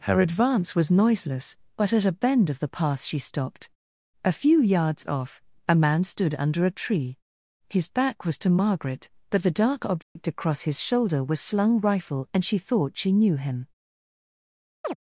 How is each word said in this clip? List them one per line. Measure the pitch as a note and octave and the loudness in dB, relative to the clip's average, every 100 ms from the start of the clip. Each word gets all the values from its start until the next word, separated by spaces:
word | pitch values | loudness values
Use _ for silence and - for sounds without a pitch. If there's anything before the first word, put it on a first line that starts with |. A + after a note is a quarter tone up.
Her | - F#3+ | 2 2
advance | F3 E3+ B3+ B3 F3 | 2 2 0 2 0
was | F3 D#3 | 0 2
noiseless, | F#3 A3+ A3+ D3 C3 - - - - | 4 4 2 -2 -4 -6 -8 -18 -4
but | G3+ | 0
at | A3+ G3 | 2 0
a | |
bend | E3+ B3+ C4+ E3 | 0 0 2 2
of | C3+ | 0
the | C#3+ | -6
path | - D#3 C#3 | -2 -2 -2
she | - D3 | -4 -2
stopped. | - - C3 - - _ _ _ _ _ | -2 -2 -6 -8 -18 _ _ _ _ _
A | F#3+ | -4
few | - C#4+ D#4+ | 0 2 4
yards | A3 F#3 D#3+ D#3 | 4 2 0 -2
off, | - C#3 C3 - _ - - | -4 -6 -6 -14 _ -10 0
a | |
man | E3+ D3+ D#3 | 2 4 2
stood | F#3 - F3 D3 | 0 0 -2 0
under | D3 E3 | -2 0
a | F3+ | -2
tree. | - - F#3+ B2+ C3 _ _ _ _ _ | -2 -4 -2 -2 -10 _ _ _ _ _
His | F#3+ - | -2 0
back | - C4 - | 0 -2 -2
was | F3 - | -4 -2
to | F#3 | 2
Margaret, | F3+ G#3 F#3+ C3+ C3 - - _ | 2 2 0 -4 -8 -12 -20 _
but | G3 | 0
the | F3+ | 0
dark | D#3+ A3+ C#4 | 2 0 0
object | - E3+ _ - - | -4 -4 _ -8 -8
across | - E3 D3 | -4 -2 -2
his | D#3 C#3+ | -2 -2
shoulder | - B3 A3 D3 | 0 0 0 0
was | C3+ D#3 | 0 0
slung | - G3+ G#3 A#3 | 0 2 2 2
rifle | G#3 G3 - C#3 C3+ | 2 0 -2 -6 -2
and | F#3+ | -2
she | - G3+ | 0 -4
thought | - A#3 C#3 - | 0 0 0 -2
she | F#3+ | 0
knew | G3 G#3+ | 2 2
him. | C#3+ C3+ B2 B2+ _ _ _ _ _ _ _ _ _ _ _ A3 - _ | 0 -2 -6 -10 _ _ _ _ _ _ _ _ _ _ _ -10 -10 _